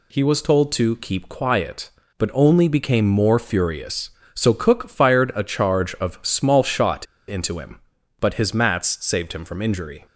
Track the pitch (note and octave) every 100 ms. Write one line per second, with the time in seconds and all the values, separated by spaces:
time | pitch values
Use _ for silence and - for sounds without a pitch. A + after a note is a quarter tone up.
0 | _ C#3 C#3 D3 - D3 C#3+ - A2+ A#2
1 | - F#2+ - - C3 A#2 D#2 - - _
2 | _ _ G#2+ C3 D3 F3 E3+ C#3+ - A#2+
3 | G#2 G2+ G#2 A#2 - G2 F2 D2+ - -
4 | - _ _ - B2 A2 - A#3 - -
5 | C3+ B2+ B2+ G#2+ G2+ - G2+ F#2 F#2 -
6 | F#2 - - - C3+ C#3 - - G#2+ D#2
7 | - _ - G2 - E2+ C#2 - _ _
8 | _ _ G#2+ - G#2+ A2+ A#2 F2 - -
9 | - F#2+ E2 D#2+ D#2+ F2 A2 F#2 D#2 C#2+
10 | _